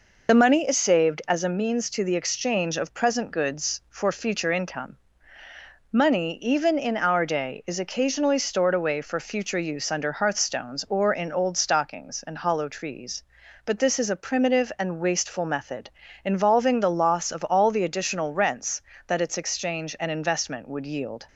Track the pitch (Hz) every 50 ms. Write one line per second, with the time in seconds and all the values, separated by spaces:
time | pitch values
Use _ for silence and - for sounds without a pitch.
0 | _ _ _ _ _ - 226 233 240 247 277 320 - - - - - 208 180 165
1 | 160 160 151 151 - - 180 165 180 180 180 190 220 226 233 240 226 - - -
2 | 196 185 180 175 - - - - - 247 233 196 175 165 156 156 147 - _ -
3 | 233 240 226 240 226 - - 165 147 139 143 151 - - - - _ _ _ -
4 | 208 196 180 - - 226 208 - - 165 170 185 185 - - 131 127 - - _
5 | _ _ _ _ _ - - - - - - - - - - _ _ _ - 226
6 | 277 311 262 180 165 165 - - - 233 269 302 302 339 320 285 - 240 226 208
7 | 170 180 180 175 170 156 160 143 135 131 131 - - - 175 185 185 - - 240
8 | 262 277 262 294 294 285 277 269 - - - 190 180 180 180 180 165 156 147 147
9 | 151 - - 165 - - - 214 190 - - 180 170 160 147 143 - - 156 151
10 | 147 147 147 - 208 208 196 - - - - 127 - 123 131 139 - _ 190 196
11 | 202 208 - - 175 170 151 180 180 185 180 - - - 170 156 147 - - -
12 | - - - - - - 160 151 - 175 170 156 151 143 - - - 156 123 -
13 | 123 123 - - _ _ _ - - - - - _ - 214 214 262 269 262 -
14 | 240 208 190 - - - 262 254 254 254 254 254 247 240 - - 190 185 170 165
15 | 170 180 180 175 - - - 185 175 160 151 139 - - 127 117 117 - _ -
16 | - - - - _ 196 196 185 202 208 220 240 233 262 247 233 202 180 175 170
17 | 165 165 170 175 - - - 165 170 - 180 190 202 226 214 214 185 165 156 190
18 | 185 - 190 180 160 151 147 180 202 165 123 - - - - - _ - - -
19 | - - 175 170 175 170 - 180 170 - - - - 175 165 160 160 160 - -
20 | 165 165 156 156 151 170 165 156 - - 143 117 - - 139 143 135 143 151 147
21 | 135 110 110 117 - - _